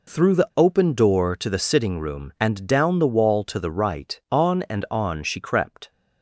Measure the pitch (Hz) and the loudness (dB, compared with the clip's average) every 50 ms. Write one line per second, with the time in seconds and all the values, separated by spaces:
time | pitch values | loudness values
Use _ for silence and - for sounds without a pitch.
0 | _ - - 151 170 190 190 170 170 - _ - 165 185 - 196 185 170 135 110 | _ -10 -2 2 2 2 4 2 0 0 _ 2 2 4 4 2 2 2 4 4
1 | 117 104 95 92 90 90 90 - - 113 95 92 - - - 147 117 98 90 82 | 4 4 4 4 2 0 -2 -4 -4 -4 -4 -4 -2 0 0 2 2 0 -4 -4
2 | 78 76 71 71 69 67 - _ 110 110 107 98 98 92 131 139 151 170 185 180 | -4 -6 -6 -8 -12 -14 -6 _ -2 -2 -2 -4 -2 0 0 2 2 0 0 0
3 | 160 131 113 110 110 110 104 104 98 - - 104 82 82 78 92 107 101 85 73 | 0 2 2 2 2 4 2 0 -2 -4 -8 -6 -6 -4 -2 -2 -2 -2 -4 -6
4 | 71 - - - _ _ 127 143 165 180 180 180 - _ 107 101 - - 113 113 | -10 -14 -16 -16 _ _ 0 0 2 2 0 -2 -4 _ -6 -8 -6 -4 -4 -2
5 | 107 92 80 76 76 - - 92 - - - 110 78 - _ - - _ _ _ | -2 -2 -4 -4 -6 -8 -8 -8 -8 -2 -2 -2 -2 -2 _ -20 -20 _ _ _
6 | _ _ _ _ | _ _ _ _